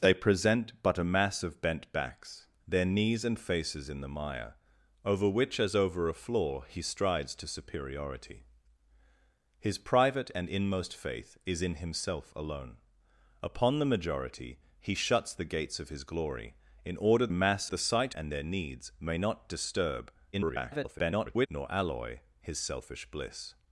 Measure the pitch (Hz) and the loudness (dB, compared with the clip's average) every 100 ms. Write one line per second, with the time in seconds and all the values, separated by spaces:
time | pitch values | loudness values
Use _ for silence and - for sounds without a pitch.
0 | 95 92 107 92 107 117 113 - - - | 6 6 6 6 6 4 0 0 2 4
1 | 87 95 98 - 87 - 82 82 - 80 | 4 4 2 0 -6 -2 -2 -2 -2 -4
2 | 65 - - - - _ - 92 90 98 | -4 -8 -16 -18 -20 _ 0 2 4 4
3 | 107 117 117 110 - 87 80 78 69 69 | 2 2 0 -2 0 0 0 -6 -8 -8
4 | 69 73 73 64 57 - _ _ _ _ | -8 -6 -6 -6 -10 -14 _ _ _ _
5 | 101 98 104 104 139 - 104 101 95 87 | 0 2 4 2 0 0 2 4 2 2
6 | 82 - - 117 80 67 62 87 - - | 0 0 -2 0 0 -2 -8 -8 -6 0
7 | 98 85 69 - - - - 80 67 69 | 0 2 -2 -8 -10 -10 -8 -8 -6 -6
8 | 71 62 - 50 - - _ _ _ _ | -6 -8 -12 -18 -20 -20 _ _ _ _
9 | _ _ _ _ _ _ 107 98 - 127 | _ _ _ _ _ _ -2 -2 4 6
10 | 131 135 127 90 90 98 101 95 87 - | 6 2 -4 -4 -2 0 2 0 -2 -6
11 | 71 58 - - - 87 90 76 85 80 | -6 -6 -8 -10 -4 0 0 -2 -4 -4
12 | - 82 - - 78 71 64 55 _ _ | -2 -4 -6 -8 -6 -6 -8 -14 _ _
13 | _ _ _ _ - - 120 147 143 110 | _ _ _ _ -6 2 4 4 2 2
14 | 82 69 64 - 62 60 _ _ - 95 | 2 -2 -4 -8 -12 -12 _ _ -4 -2
15 | - 117 - - 82 82 76 - 76 73 | 2 2 2 -6 -2 -2 -2 -6 -8 -10
16 | 65 82 78 64 57 - - - 87 90 | -6 -4 -2 -4 -10 -16 -20 -14 -10 0
17 | 104 117 120 90 95 98 - 90 - 117 | 4 6 4 4 4 2 -2 -2 0 0
18 | 131 - 78 73 76 95 76 64 - - | 0 -4 -4 -4 -2 -4 -4 -8 -14 -8
19 | 80 82 104 - - 85 - 101 85 62 | -2 0 0 -2 -6 -6 -2 0 0 -2
20 | 60 _ - 98 80 62 62 151 - - | -8 _ -8 -2 0 0 -4 -6 -6 -2
21 | 82 98 - - 135 73 67 98 87 62 | 2 2 0 0 0 0 -2 0 0 -2
22 | 58 58 _ _ - 76 - 65 - - | -6 -10 _ _ -8 -6 -4 -6 -8 -14
23 | - 76 62 - - - _ | -10 -8 -8 -8 -14 -16 _